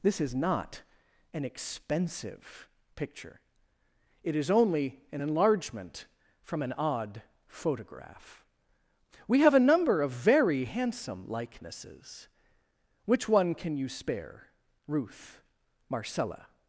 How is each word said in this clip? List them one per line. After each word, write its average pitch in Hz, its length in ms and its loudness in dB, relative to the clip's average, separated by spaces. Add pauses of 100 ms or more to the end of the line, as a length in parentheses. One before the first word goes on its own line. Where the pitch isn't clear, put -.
This 202 160 2
is 139 140 0
not 135 480 -2 (520)
an 147 120 -4
expensive - 1200 -6 (260)
picture. - 460 -10 (840)
It 160 120 -2
is 151 160 0
only 180 500 2 (100)
an 147 100 -6
enlargement 151 880 -2 (360)
from 156 200 -6
an 127 100 -6
odd 117 500 -4 (240)
photograph." - 960 -8 (840)
"We 254 140 4
have 294 140 8
a 254 140 8
number 302 320 4
of 143 100 2
very 151 540 4
handsome 127 600 -6
likenesses. - 1000 -12 (760)
Which 240 240 0
one 180 260 4
can 156 220 -4
you 135 120 -4
spare - 600 -8 (380)
Ruth, - 540 -6 (480)
Marcella?" 110 580 -6 (220)